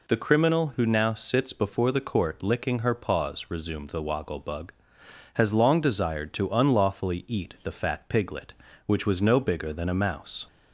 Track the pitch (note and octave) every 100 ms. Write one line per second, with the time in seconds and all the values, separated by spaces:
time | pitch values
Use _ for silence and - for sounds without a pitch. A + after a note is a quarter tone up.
0 | - A#2 - D3+ D#3+ D#3+ D#3+ B2+ A2+ A2
1 | A2 A2 - B2+ C3 - G2+ - B2 C3+
2 | C#3 A2+ E2 - G2 A#2 - B2 A#2+ A#2
3 | - F2+ C#2+ D2+ - E2+ D#2+ D#2 D2 E2
4 | D2+ D2+ D2+ D2 - D2+ E2+ _ _ _
5 | - - - - A2 A2 A#2+ E3 D3 G#2
6 | E2+ D#2 D2+ - G2 A2+ C#3 A#2 G2 -
7 | F#2+ F2+ - A2 E2 - E2+ - F2 D2+
8 | _ A#2 G2 C#2+ - - - - - G#2
9 | G#2+ F#2 G#2 B2+ A#2+ E2 D#2+ D#2 F2 F#2
10 | G2+ D#2+ - - - _ _